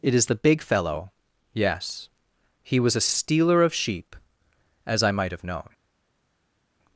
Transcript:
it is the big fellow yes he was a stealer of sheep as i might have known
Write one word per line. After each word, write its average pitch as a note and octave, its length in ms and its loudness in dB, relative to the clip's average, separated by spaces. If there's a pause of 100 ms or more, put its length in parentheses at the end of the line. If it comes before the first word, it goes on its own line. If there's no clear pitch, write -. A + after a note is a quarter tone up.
it C3 140 2
is A#2+ 120 4
the B2 80 0
big D#3 260 4
fellow F2 500 -2 (420)
yes F#2+ 540 -4 (560)
he C3 160 0
was A#2+ 160 2
a A2+ 60 0
stealer E3+ 640 2
of E3 100 2
sheep - 420 -6 (680)
as A2+ 180 0
i G#2 80 4
might F#2+ 200 -2
have F2 120 -12
known F2 240 -8 (1300)